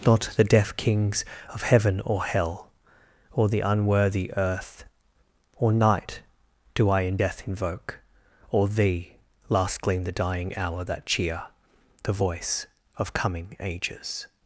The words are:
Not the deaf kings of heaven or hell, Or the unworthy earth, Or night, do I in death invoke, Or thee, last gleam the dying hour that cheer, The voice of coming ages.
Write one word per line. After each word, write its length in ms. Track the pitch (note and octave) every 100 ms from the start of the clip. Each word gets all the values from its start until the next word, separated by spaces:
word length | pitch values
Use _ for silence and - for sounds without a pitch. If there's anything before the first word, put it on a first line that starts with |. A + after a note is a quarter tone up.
Not 260 | B2+ A2 -
the 80 | -
deaf 320 | G#2 A2+ G2+ -
kings 460 | - G#2 G#2 - - - -
of 140 | -
heaven 360 | - A#2+ G#2 F#2+ -
or 180 | G2
hell, 480 | - G2 E2 F2 - _ _ _ _ _ _
Or 160 | - G#2+
the 100 | G#2
unworthy 720 | G2 G#2+ G#2 G2+ G2+ F#2+ F#2 -
earth, 480 | F#2+ F#2 - - - _ _ _ _ _ _ -
Or 160 | A#2
night, 480 | A2+ A2 G2 - - _ _ _ _ _
do 140 | - G#2
I 140 | F#2+
in 160 | F#2
death 280 | F#2+ F#2+ - -
invoke, 540 | F#2 F2+ F2 - - _ _ _ _ -
Or 180 | G#2+ G2+
thee, 460 | G#2+ G2+ F2 F2 - _ _ -
last 320 | G2+ G2+ -
gleam 220 | - F#2
the 80 | F#2
dying 440 | F#2 F2+ F#2 F2+
hour 300 | - F2+ F2
that 220 | F2+ F2 -
cheer, 360 | - E2+ E2 - _ _ _ _ _
The 100 | -
voice 540 | G2 F#2+ E2+ - - - _ _ -
of 180 | -
coming 420 | - G#2+ F2 F#2 -
ages. 680 | G2 F2 - - - - - _